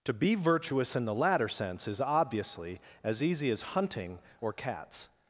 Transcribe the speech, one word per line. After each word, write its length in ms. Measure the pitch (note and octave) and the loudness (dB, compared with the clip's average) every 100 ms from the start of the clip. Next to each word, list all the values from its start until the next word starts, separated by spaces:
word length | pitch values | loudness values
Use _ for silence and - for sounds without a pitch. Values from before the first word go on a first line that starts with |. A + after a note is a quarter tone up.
To 80 | - | -2
be 200 | A2 F3+ | 2 4
virtuous 600 | A3 E3 E3 - C3+ B2+ | 4 4 2 2 0 2
in 100 | C3+ | 0
the 80 | A2+ | 0
latter 340 | G#2+ E3+ F3+ G#2+ | 2 4 4 2
sense 400 | - G2 F2+ - | 0 -4 -4 -6
is 140 | G#2 | -2
obviously 800 | C3+ D3+ D3 A2 G2 - E2+ F2+ - - | 2 2 2 0 -4 -8 -8 -10 -14 -6
as 180 | G#2+ A2+ | -4 0
easy 300 | D#3 E3 C#3 | 0 0 0
as 220 | G#2+ - | 0 0
hunting 460 | F#3+ F#3+ - F2+ F2+ - - | 0 0 -4 -8 -10 -16 -6
or 140 | A2 | -6
cats. 540 | - C3+ A#2 - - - _ | -4 -6 -6 -10 -12 -14 _